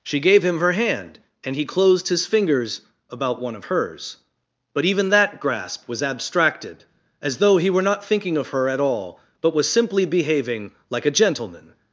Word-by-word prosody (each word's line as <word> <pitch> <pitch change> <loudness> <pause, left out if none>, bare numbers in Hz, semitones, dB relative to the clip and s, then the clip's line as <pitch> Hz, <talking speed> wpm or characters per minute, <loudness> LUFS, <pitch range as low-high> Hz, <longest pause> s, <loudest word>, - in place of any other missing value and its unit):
She 145 - -2
gave 195 +6 +6
him 175 -2 0
her 175 +1 +3
hand, 135 - -2 0.2
and 130 0 -5
he 150 +1 -2
closed 185 +3 +3
his 175 -1 +1
fingers 150 - 0 0.3
about 125 -3 -4
one 125 -2 -6
of 100 - -15
hers; - - -4 0.6
but - - -1
even 195 +1 +2
that 205 0 +4
grasp 140 -2 -5
was 120 +4 -5
abstracted, 135 -4 -1 0.4
as 135 -4 -3
though 205 -2 +5
he 180 +2 +1
were 185 0 +2
not 200 +1 0
thinking 200 -6 -1
of 135 - -3
her 130 -1 -1
at 135 +1 -2
all, 100 -11 -2 0.2
but 165 -1 +1
was 150 - +2
simply 210 -5 +2
behaving 145 - -1 0.2
like 120 +1 -5
a 145 - +3
gentleman. 125 - 0
155 Hz, 185 wpm, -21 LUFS, 130-190 Hz, 0.6 s, gave